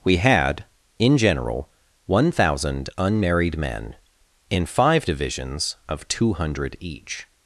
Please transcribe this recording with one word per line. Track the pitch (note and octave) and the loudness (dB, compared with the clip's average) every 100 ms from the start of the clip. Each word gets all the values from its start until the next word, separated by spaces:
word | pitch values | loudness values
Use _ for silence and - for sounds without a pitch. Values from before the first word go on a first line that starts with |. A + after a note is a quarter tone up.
We | F#2+ F2+ | 4 4
had, | A#2+ G#2+ C2+ D2 - _ _ _ | 4 4 2 -4 -10 _ _ _
in | A#2 C#3+ | 4 4
general, | G#2+ C#2+ A#1 A#1 - _ _ _ | 4 2 -2 -6 -8 _ _ _
one | - F#2+ D#3+ | 0 2 2
thousand | - F2 C#2+ D2 C2+ C2+ - | 2 2 2 -4 -4 -8 -4
unmarried | F#2+ G#2+ F2+ F2 F2 D#2 | 0 2 2 2 0 -2
men, | C#2+ G#1+ G#1+ - _ _ _ _ _ | -6 -6 -12 -16 _ _ _ _ _
in | F#2+ | -4
five | E2 - C3+ D#3+ | -2 2 4 2
divisions | - C#2+ C#2 - C2 C#2+ - - - | 0 -4 -4 -6 -8 -6 -6 -8 -10
of | D2+ - | -10 -6
two | - A#2 | 0 0
hundred | F#2+ D#2 D2 C2+ - | 0 -4 -4 -6 -8
each. | F2 C#2 - - - _ | -14 -14 -12 -14 -14 _